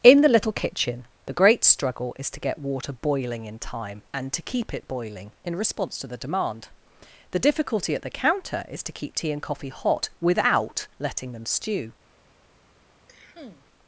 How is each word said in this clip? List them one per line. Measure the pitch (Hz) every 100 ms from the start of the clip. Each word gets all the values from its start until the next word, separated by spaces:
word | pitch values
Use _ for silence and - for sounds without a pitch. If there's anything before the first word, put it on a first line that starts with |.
In | 240 285
the | 285
little | 226 220
kitchen | - - - - 120 117 _ -
the |
great | 143 196 233
struggle | - - 131 - 123 -
is | 143
to | -
get | 135 120
water | 139 135 -
boiling | 127 151 139 123 117
in | 110 113
time, | - 120 104 104 _
and | 139 131
to | -
keep | - 247 -
it | 120 -
boiling, | 127 113 101 104 _
in | -
response | 170 220 - 160 -
to | 120
the | 120
demand. | 131 185 143 110 - - _ _ - - -
The | 180
difficulty | 269 302 294 214 -
at | 143
the | 131
counter | - 269 381 - 101 -
is | -
to | -
keep | - -
tea | - 156
and | 147
coffee | - 156 135
hot | - 214 151 - -
without | 170 180 233 135 110 - - _
letting | 143 - 131
them | 117
stew. | 113 - - 196 113 - _ _ _ _ _ _ _ _ _ _ _ - - 339 262 160 _ _